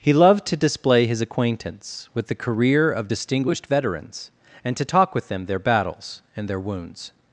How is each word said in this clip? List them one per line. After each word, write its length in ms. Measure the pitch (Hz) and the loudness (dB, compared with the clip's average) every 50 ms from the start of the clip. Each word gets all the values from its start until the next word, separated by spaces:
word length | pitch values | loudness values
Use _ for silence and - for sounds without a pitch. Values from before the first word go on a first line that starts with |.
He 120 | - 147 143 | 2 4 6
loved 340 | 147 175 185 208 208 - | 6 8 6 6 4 0
to 100 | - 180 | -6 -2
display 480 | 147 160 147 - - - 131 123 120 120 | 0 0 -2 -2 0 2 4 4 4 4
his 160 | 113 120 110 | 2 0 -4
acquaintance 880 | 113 - - - 123 120 117 110 - 85 82 101 - - - - - - _ | -4 -4 -2 -2 -2 -2 -2 -4 -6 -12 -12 -12 -18 -18 -18 -18 -20 -8 _
with 120 | 117 110 | -8 -4
the 80 | - 117 | -4 -8
career 560 | - - 123 113 110 120 131 139 151 156 160 | -6 -4 -4 0 2 2 2 4 2 2 0
of 160 | - 110 110 | 0 -4 -4
distinguished 640 | 98 113 - - - 135 135 131 127 165 - - | -4 -6 -6 -4 -4 -4 -2 0 -2 -4 -4 -2
veterans, 640 | _ 139 143 135 107 85 76 - - - - - - _ _ _ _ - - | _ -2 0 0 -2 -4 -6 -10 -14 -18 -18 -20 -20 _ _ _ _ -20 -10
and 140 | _ 123 131 | _ -6 -4
to 80 | - 143 | -4 -4
talk 280 | - - 185 190 - | 0 2 2 2 2
with 140 | - 120 - | 0 -6 -4
them 200 | - 101 92 92 | -4 -6 -6 -4
their 120 | 90 98 92 | -4 -4 -2
battles 640 | - 127 117 107 95 87 80 - - - - - _ _ _ | 2 2 2 2 2 -2 -6 -10 -16 -18 -18 -18 _ _ _
and 120 | 110 104 98 | -10 -6 -6
their 120 | 98 95 | -6 -6
wounds. 500 | 95 104 101 92 85 87 - - - - _ _ _ _ | -6 -6 -8 -8 -10 -12 -16 -18 -20 -20 _ _ _ _